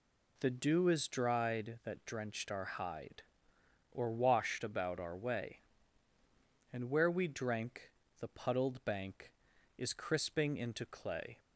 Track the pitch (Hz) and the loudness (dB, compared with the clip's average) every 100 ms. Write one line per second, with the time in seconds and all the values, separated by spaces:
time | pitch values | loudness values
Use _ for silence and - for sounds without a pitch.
0 | _ _ _ _ 135 127 143 165 180 160 | _ _ _ _ 0 2 4 6 6 4
1 | - - 120 120 117 113 104 117 - 95 | 0 2 2 4 2 0 -4 -8 -8 -8
2 | - 113 107 - - 98 95 - 92 80 | -6 -4 -4 -6 -4 -4 -4 -4 -4 -4
3 | - - - _ _ _ _ _ _ - | -10 -14 -20 _ _ _ _ _ _ -4
4 | 120 113 127 117 - - 110 107 90 90 | -2 4 6 6 4 -4 -2 0 -2 -2
5 | 87 90 120 113 69 - _ _ _ _ | -4 -4 -2 -2 -4 -12 _ _ _ _
6 | _ _ _ _ _ _ _ 123 123 147 | _ _ _ _ _ _ _ -6 0 4
7 | 170 175 180 135 127 113 117 - - _ | 4 4 0 0 0 0 -2 -8 -20 _
8 | _ _ 117 - - 127 135 127 - 101 | _ _ -12 -4 0 2 2 0 -2 -2
9 | 95 - - _ _ _ _ - 123 - | -4 -8 -20 _ _ _ _ -4 -4 -4
10 | - 156 - - 147 147 120 110 123 - | 0 0 0 0 0 0 -2 -4 -8 -6
11 | 104 82 - 120 _ | -4 -4 -6 -14 _